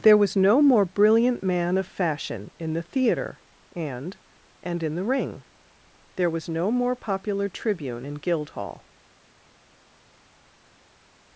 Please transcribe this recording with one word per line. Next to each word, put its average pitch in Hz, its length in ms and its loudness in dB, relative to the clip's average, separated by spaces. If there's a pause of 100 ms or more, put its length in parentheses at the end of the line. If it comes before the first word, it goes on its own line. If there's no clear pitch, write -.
There 214 140 8
was 202 180 2
no 208 280 4
more 254 200 6
brilliant 220 600 2
man 180 340 0
of 190 80 -2
fashion 147 720 -6
in 160 160 -6
the 165 80 -2
theatre 202 580 -2 (360)
and 147 420 -6 (460)
and 175 180 -4
in 156 140 -2
the 180 80 -4
ring. 202 400 -2 (720)
There 180 140 0
was 160 200 -4
no 170 220 -2
more 247 240 0
popular 202 540 -4
tribune 139 580 -4
in 143 80 -6
Guildhall. 147 720 -4 (2500)